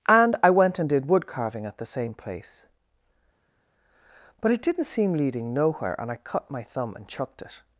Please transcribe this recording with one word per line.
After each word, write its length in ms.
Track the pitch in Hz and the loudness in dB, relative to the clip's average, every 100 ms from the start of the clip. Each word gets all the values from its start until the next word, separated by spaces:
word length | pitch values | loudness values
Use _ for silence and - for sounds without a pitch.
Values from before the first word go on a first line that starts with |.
| - | 6
And 280 | 220 233 233 | 6 6 6
I 60 | 180 | 4
went 300 | 185 185 180 | 6 4 2
and 100 | 156 | 0
did 200 | 143 135 | 0 2
wood 180 | 185 - | 0 0
carving 380 | - 113 110 | -6 -6 -6
at 120 | 104 - | -12 -10
the 80 | |
same 280 | 113 135 117 | -8 -4 -6
place. 540 | 107 - 90 - - - _ _ _ _ _ _ _ _ _ _ _ _ _ _ - - _ | -8 -12 -12 -12 -14 -16 _ _ _ _ _ _ _ _ _ _ _ _ _ _ -20 -20 _
But 120 | 220 | 0
it 100 | 233 | 2
didn't 220 | 330 349 | 0 0
seem 300 | 294 - 202 | -2 0 2
leading 380 | 160 139 120 117 | 2 0 -2 -4
nowhere, 420 | 127 156 156 95 - | 0 0 0 -6 -4
and 120 | 117 | -6
I 60 | 117 | -10
cut 340 | - - - | -6 -6 -6
my 120 | 139 | -12
thumb 320 | 117 135 117 - | -8 -8 -8 -10
and 120 | 101 | -14
chucked 340 | - 131 - | -8 -8 -10
it." 200 | - - _ | -18 -20 _